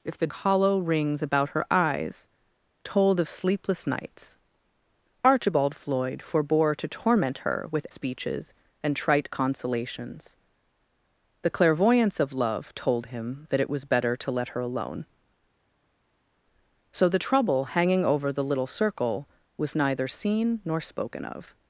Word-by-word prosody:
If 160 - -8
the 165 - 0
hollow 195 0 +3
rings 155 -4 0
about 140 -1 +1
her - - -1
eyes - - +1 0.6
told 195 -2 +3
of 170 - +2
sleepless 190 +1 -2
nights, - - -6 0.9
Archibald 190 - +4
Floyd 130 -2 -3
forbore 155 0 +2
to - - -5
torment 175 - +1
her - - -3
with 155 -2 -2
speeches 130 -2 -6 0.3
and 145 -2 -1
trite 145 -2 +2
consolations. 125 -2 -4 1.1
The 170 - +2
clairvoyance 195 +7 +4
of 135 -1 +1
love 120 -4 -2
told 120 -2 -1
him 125 +5 -8
that 135 0 +2
it - - -1
was 140 -1 -4
better 120 -2 +1
to 135 - -4
let 125 -1 -2
her 125 - -5
alone. 120 -1 -5 1.9
So 180 - +3
the 190 +1 +2
trouble 215 - +2
hanging 180 +4 +2
over 140 0 +2
the 140 0 -2
little 135 -2 -1
circle 140 - -2 0.3
was 150 -1 -3
neither 135 -3 +1
seen 220 - 0
nor 160 0 -2
spoken - - -7
of. - - -12
150 Hz, 140 wpm, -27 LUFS, 130-185 Hz, 1.9 s, Archibald